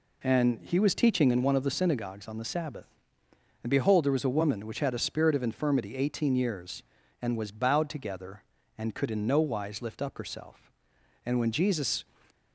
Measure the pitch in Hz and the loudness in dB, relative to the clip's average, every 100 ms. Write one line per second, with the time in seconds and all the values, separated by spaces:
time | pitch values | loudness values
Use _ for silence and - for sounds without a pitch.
0 | _ _ 131 127 123 117 - 175 208 - | _ _ 2 4 4 0 0 2 2 4
1 | 233 - 135 120 131 135 135 - 185 127 | 2 4 4 4 2 2 0 0 0 0
2 | 98 101 107 110 113 175 160 101 - _ | -4 -10 -10 -8 -6 -6 -6 -10 -16 _
3 | _ _ _ _ _ _ 117 139 120 190 | _ _ _ _ _ _ 0 2 6 6
4 | 139 135 131 139 160 104 107 110 139 120 | 4 2 2 2 2 0 -4 -2 -2 0
5 | - - 160 143 120 - 151 139 101 131 | -4 2 2 2 -2 -2 0 0 0 -4
6 | 139 - 147 127 123 98 90 - _ _ | -4 0 0 2 0 -4 -10 -16 _ _
7 | _ _ 120 113 107 107 127 147 156 143 | _ _ -4 -2 -4 -2 2 2 0 -6
8 | 107 92 92 104 _ _ _ - 113 - | -8 -8 -10 -14 _ _ _ -6 -6 -2
9 | 131 107 107 147 156 107 101 104 113 - | -2 -2 2 2 0 -2 -6 -8 -10 -6
10 | 139 - 104 - 87 - _ _ _ _ | -8 -6 -10 -12 -14 -20 _ _ _ _
11 | _ _ - 123 117 110 202 160 135 - | _ _ -2 0 0 2 0 0 -2 -6
12 | - _ _ _ _ | -8 _ _ _ _